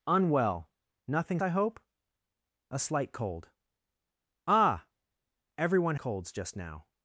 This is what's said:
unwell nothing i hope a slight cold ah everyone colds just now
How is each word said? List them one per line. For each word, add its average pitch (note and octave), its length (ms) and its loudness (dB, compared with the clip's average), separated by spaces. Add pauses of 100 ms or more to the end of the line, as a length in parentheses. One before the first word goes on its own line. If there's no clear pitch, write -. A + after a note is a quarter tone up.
unwell C#3+ 600 2 (380)
nothing E3 340 -2
i F#3 80 0
hope G3+ 300 -2 (880)
a C3 100 -6
slight C#3+ 340 -2
cold F2+ 360 -6 (960)
ah F#3 400 2 (680)
everyone E3+ 380 2
colds G#2 380 -6
just - 240 -8
now D#2+ 300 -10 (180)